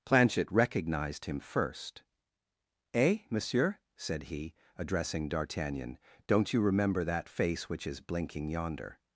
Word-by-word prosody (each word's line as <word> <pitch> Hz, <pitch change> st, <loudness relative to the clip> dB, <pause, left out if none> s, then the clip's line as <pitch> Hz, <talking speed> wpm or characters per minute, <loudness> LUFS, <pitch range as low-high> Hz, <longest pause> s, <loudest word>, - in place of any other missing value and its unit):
Planchet 125 Hz, -6 st, +6 dB
recognized 80 Hz, -9 st, +1 dB
him 70 Hz, -, -4 dB
first. -, -, -3 dB, 0.9 s
"Eh, 165 Hz, -, +5 dB
monsieur!" 125 Hz, -, +1 dB, 0.2 s
said -, -, -4 dB
he, 75 Hz, +3 st, -8 dB, 0.2 s
addressing 75 Hz, -2 st, -2 dB
D'Artagnan, 70 Hz, -5 st, -4 dB, 0.3 s
"don't 105 Hz, +4 st, +4 dB
you 120 Hz, -, +5 dB
remember 100 Hz, -2 st, +3 dB
that 85 Hz, 0 st, -2 dB
face 85 Hz, -1 st, -1 dB
which -, -, -5 dB
is 70 Hz, -, -6 dB
blinking 80 Hz, -3 st, -4 dB
yonder?" 80 Hz, -3 st, -5 dB
85 Hz, 125 wpm, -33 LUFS, 75-105 Hz, 0.9 s, Planchet